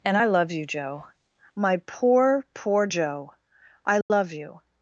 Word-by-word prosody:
And 195 - +2
I 210 - +5
love 180 -7 +3
you, 160 -3 -6
Joe. 145 -1 -7 0.5
My 190 -3 +1
poor, 260 +4 +3
poor 205 0 0
Joe! 150 -6 -4 0.5
I 205 0 +3
love 205 -4 0
you. 150 -1 -13
190 Hz, 150 wpm, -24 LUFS, 150-205 Hz, 0.5 s, I